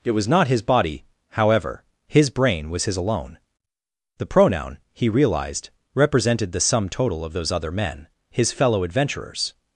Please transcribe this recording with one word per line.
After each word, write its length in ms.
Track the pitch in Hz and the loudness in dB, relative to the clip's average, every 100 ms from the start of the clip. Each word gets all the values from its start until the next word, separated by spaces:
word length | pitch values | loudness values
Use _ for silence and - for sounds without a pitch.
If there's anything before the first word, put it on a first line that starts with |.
It 80 | 123 | -2
was 160 | 107 104 | -2 2
not 200 | 175 143 | 2 2
his 140 | 123 | 0
body, 440 | - 123 85 69 _ _ _ | 2 2 2 -6 _ _ _
however. 540 | - 107 110 73 - _ _ _ | 0 2 2 0 -12 _ _ _
His 220 | 147 143 | 2 4
brain 400 | - 131 85 78 | 2 0 0 -4
was 160 | 87 | -4
his 120 | - 92 | -4 -2
alone. 400 | 92 107 65 82 _ _ _ _ _ _ _ _ | -2 -4 -6 -18 _ _ _ _ _ _ _ _
The 80 | |
pronoun, 540 | 98 180 190 82 65 67 _ | 0 4 4 2 -6 -14 _
he 160 | - 120 | -2 0
realized, 600 | 110 139 78 71 76 - _ _ | 2 2 0 -4 -10 -14 _ _
represented 580 | 131 147 131 113 117 98 | 0 2 2 2 0 -2
the 80 | 87 | -2
sum 300 | - 120 95 | 0 0 -2
total 340 | - 131 82 | -2 -2 -2
of 100 | 80 | -6
those 180 | 85 80 | -6 -4
other 200 | 90 80 | -4 -4
men, 360 | 92 92 65 78 _ _ | -4 -6 -6 -18 _ _
his 220 | - 117 | -2 -2
fellow 320 | - 131 104 | 2 2 2
adventurers. 680 | 87 104 139 - - - - _ _ | 0 0 -2 -4 -12 -8 -8 _ _